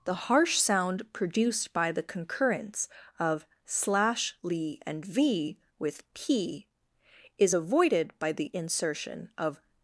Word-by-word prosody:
The 180 - -1
harsh 300 - +4
sound 195 - +3
produced 225 +5 0
by 170 -1 +2
the 160 - -3
concurrence 210 - -2 0.3
of 160 -2 0 0.2
slash 215 +3 +2
Li 165 -3 -4
and 155 0 -7
V 195 - +1 0.2
with 150 -1 -6
p, 290 - -2 0.7
is 195 -2 +6
avoided 180 - +3
by 155 0 0
the 155 - -4
insertion 165 -3 -3
of 155 -2 -3
185 Hz, 120 wpm, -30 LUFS, 160-225 Hz, 0.7 s, is